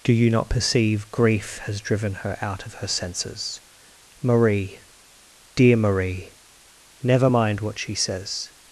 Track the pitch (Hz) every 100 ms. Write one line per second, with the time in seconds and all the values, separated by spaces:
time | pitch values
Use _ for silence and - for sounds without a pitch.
0 | - 117 117 113 - 120 - 123 110 107
1 | - - 113 110 - - - 101 - 107
2 | 107 95 104 98 104 98 113 - 98 -
3 | 92 90 90 104 - - - - - -
4 | - - 127 117 113 101 95 - - -
5 | _ _ _ _ _ - 123 117 107 95
6 | 92 92 - - _ _ - _ _ -
7 | 123 127 131 120 110 104 107 - - 104
8 | - 92 98 - - - -